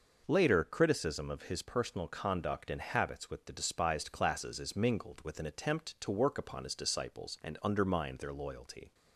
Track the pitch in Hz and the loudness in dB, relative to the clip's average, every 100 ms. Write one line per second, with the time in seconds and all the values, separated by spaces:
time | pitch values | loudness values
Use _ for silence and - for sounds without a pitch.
0 | _ _ - 170 160 90 76 - 160 135 | _ _ 2 6 8 6 4 4 4 6
1 | 82 73 71 71 - 90 - 123 117 98 | 0 -2 -4 -6 -4 -6 -2 -2 -2 -4
2 | 82 - 101 92 78 71 - 73 - 120 | -6 -2 0 0 0 -2 -4 -6 0 2
3 | 87 62 - - - 73 - - 85 78 | 2 -2 -10 -10 -10 -6 -6 0 2 2
4 | - - 87 73 62 65 69 98 117 110 | -4 0 2 2 -6 -6 -6 0 2 2
5 | - 71 78 - 78 - - 160 - - | -4 -8 -8 -6 -6 -4 -2 -2 -4 -8
6 | - 101 135 - - - 65 - - - | -4 2 2 2 -8 -10 -8 -4 -2 -2
7 | 64 - 80 - 82 78 104 101 95 90 | -4 -8 -12 -8 -8 -2 0 4 4 2
8 | 71 65 71 71 71 62 - - - _ | 0 -6 -8 -6 -8 -8 -14 -16 -16 _
9 | _ | _